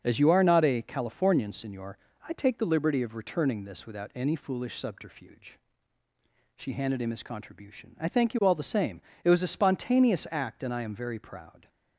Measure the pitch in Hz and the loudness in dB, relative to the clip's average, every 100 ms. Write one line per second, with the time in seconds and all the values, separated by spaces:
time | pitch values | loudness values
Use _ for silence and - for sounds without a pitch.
0 | 123 117 147 185 185 170 156 120 - 139 | -2 4 4 6 6 6 4 0 -4 -6
1 | 117 - 190 170 104 - 110 95 95 - | -6 0 2 2 0 -6 -8 -10 -12 -14
2 | _ _ - - 262 233 196 160 156 143 | _ _ -12 0 0 0 0 2 2 0
3 | 117 113 - - 143 110 98 92 - 104 | -2 -6 -6 0 0 0 -6 -12 -12 -10
4 | 101 127 135 160 - 127 123 - 120 101 | -10 -4 -2 -2 -4 -6 -6 -6 -8 -8
5 | - - - 87 - - _ _ _ _ | -18 -20 -20 -20 -20 -20 _ _ _ _
6 | _ _ _ _ _ _ - 117 135 131 | _ _ _ _ _ _ -8 -4 -2 -2
7 | 117 113 - 110 - 87 101 - 90 - | -2 -4 -8 -12 -12 -18 -18 -18 -20 -6
8 | 165 247 240 233 196 165 - 160 127 87 | -2 0 0 2 2 2 0 0 -2 -4
9 | _ - 175 175 180 - 190 185 - 254 | _ -2 4 4 2 2 2 2 2 4
10 | 254 180 - 156 123 _ 127 123 113 104 | 4 4 -2 -4 -4 _ -6 -4 -4 -6
11 | 120 113 - 92 82 - _ _ _ | -6 -6 -10 -16 -16 -20 _ _ _